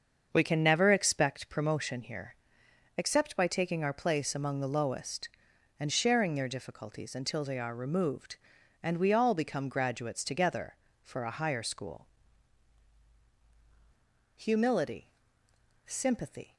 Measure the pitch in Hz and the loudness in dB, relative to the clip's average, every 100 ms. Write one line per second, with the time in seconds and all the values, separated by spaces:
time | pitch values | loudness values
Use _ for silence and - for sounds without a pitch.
0 | _ _ _ 160 151 160 156 160 196 196 | _ _ _ 0 4 4 6 6 6 6
1 | - - 143 - - - 151 151 - 123 | 4 4 2 2 -8 -2 0 0 -2 -8
2 | 113 104 92 - _ _ _ _ _ - | -8 -12 -14 -18 _ _ _ _ _ -6
3 | 175 294 302 - 180 - 180 165 147 - | 0 0 0 0 0 2 0 0 -2 -2
4 | 175 151 135 147 143 139 135 147 143 123 | 0 0 0 -4 -2 -2 0 0 0 -2
5 | - - - _ _ _ _ _ 147 - | -8 -10 -12 _ _ _ _ _ -2 2
6 | 240 240 190 143 131 127 - - 110 - | 4 4 2 0 -2 -6 -10 -12 -12 -10
7 | 110 131 135 160 139 131 117 117 127 180 | -10 -6 -4 -4 -4 -4 -6 -6 -2 0
8 | 170 131 - - _ _ _ _ 165 170 | 0 -2 -10 -20 _ _ _ _ -4 2
9 | 190 214 247 175 147 143 135 135 127 117 | 4 4 4 2 -2 -2 -2 0 -2 -2
10 | 117 - - 139 180 117 - - _ _ | -6 -6 -6 0 2 0 -8 -14 _ _
11 | - - 117 - 156 123 107 - 95 65 | -10 -6 -6 -2 -2 -2 -4 -8 -10 -12
12 | - _ _ _ _ _ _ _ _ _ | -18 _ _ _ _ _ _ _ _ _
13 | _ _ _ _ _ _ _ _ _ _ | _ _ _ _ _ _ _ _ _ _
14 | _ _ _ _ - 220 240 220 139 98 | _ _ _ _ 0 2 4 2 0 -6
15 | _ _ _ _ _ _ _ _ - - | _ _ _ _ _ _ _ _ -12 -4
16 | 262 233 160 - - | -2 -2 -4 -12 -16